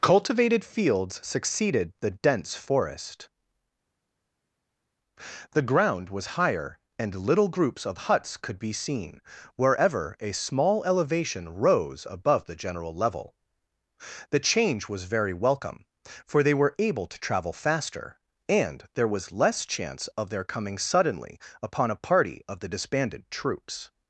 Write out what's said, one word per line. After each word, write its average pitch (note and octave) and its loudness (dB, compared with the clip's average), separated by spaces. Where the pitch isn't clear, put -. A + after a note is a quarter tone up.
Cultivated A3+ 4
fields G2+ 0
succeeded B2 0
the G#2+ 0
dense G2+ 0
forest. - -2
The D#3 4
ground B2 2
was G2 -6
higher, G2+ -2
and G#2+ -4
little D3 2
groups D#3+ -2
of - -6
huts - 2
could - -8
be G#2+ -6
seen, A2 -6
wherever C3 2
a G#2 -6
small F3 0
elevation D#3+ 0
rose F#2+ 2
above A2 2
the E2+ -10
general E2 -8
level. F#2 -2
The D3 4
change D3+ 0
was G2 -6
very G2+ -2
welcome, A2+ 0
for D3 4
they D3 6
were C#3 2
able F3+ 0
to - -14
travel F2 -2
faster, - -4
and A#2 2
there A#2 2
was G2 -4
less C#3+ 0
chance - -6
of G#2 -4
their G2 -4
coming G2+ -6
suddenly B2 0
upon A2+ -2
a G#2+ -4
party D3+ 2
of G2 -10
the G2 -6
disbanded - -4
troops. - -6